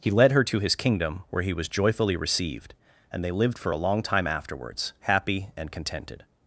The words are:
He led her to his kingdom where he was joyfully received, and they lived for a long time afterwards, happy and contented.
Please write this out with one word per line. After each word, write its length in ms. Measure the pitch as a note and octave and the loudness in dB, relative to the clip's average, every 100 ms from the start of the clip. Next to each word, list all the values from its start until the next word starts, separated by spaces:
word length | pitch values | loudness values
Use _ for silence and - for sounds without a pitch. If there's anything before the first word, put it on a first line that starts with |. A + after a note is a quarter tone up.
He 80 | A2 | 2
led 220 | G2+ C3 | 6 6
her 120 | C#3 | 6
to 160 | B2 A2 | 2 0
his 160 | G2 - | 0 0
kingdom 480 | C#3+ G2+ D#2+ F2 - | 0 2 0 -4 -6
where 140 | F#2 | -2
he 100 | F#2+ | -2
was 160 | E2+ D#2+ | -2 -4
joyfully 480 | - G#2 A2 G#2+ F2 | 2 2 2 0 0
received, 580 | E2 - F2 A#1 - - _ _ _ | -2 -2 -4 -6 -14 -20 _ _ _
and 100 | F2+ | -6
they 100 | F2 | -4
lived 260 | F#2 A#2+ A#2 | 0 0 0
for 140 | F#2 | -2
a 60 | D#2+ | 0
long 260 | F2+ G#2 | 0 0
time 260 | - G2 E2+ | 0 0 0
afterwards, 640 | D#2 - C#2+ A#1+ - - _ | -4 -6 -12 -10 -8 -10 _
happy 480 | - G2 - F#2+ G2 - | 0 2 2 -4 -6 -10
and 160 | D#2+ | -8
contented. 520 | - D#2 D2+ - - - _ | -6 -6 -8 -10 -16 -18 _